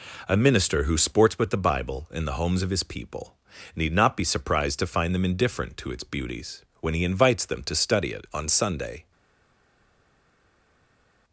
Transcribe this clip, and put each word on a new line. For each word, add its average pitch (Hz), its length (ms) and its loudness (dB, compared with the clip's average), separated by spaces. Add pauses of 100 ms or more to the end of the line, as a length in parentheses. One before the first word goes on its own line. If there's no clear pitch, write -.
(260)
A 98 100 4
minister 107 460 4
who 80 140 2
sports - 400 4
with 113 120 0
the - 80 0
Bible 67 540 -2
in 78 140 -4
the 69 80 -2
homes 87 300 0
of 92 60 -2
his 92 140 -2
people - 520 -10 (400)
need 82 180 0
not 104 240 4
be 95 60 -2
surprised 73 560 -2
to 92 80 -2
find 87 260 0
them 92 120 0
indifferent 92 520 -2
to - 140 -8
its 64 120 -10
beauties 60 600 -8 (160)
when 80 140 -2
he 85 100 0
invites 95 420 4
them 60 180 -6
to - 120 -6
study 90 360 0
it 52 220 -10
on 76 140 -4
Sunday. 76 580 -2 (2250)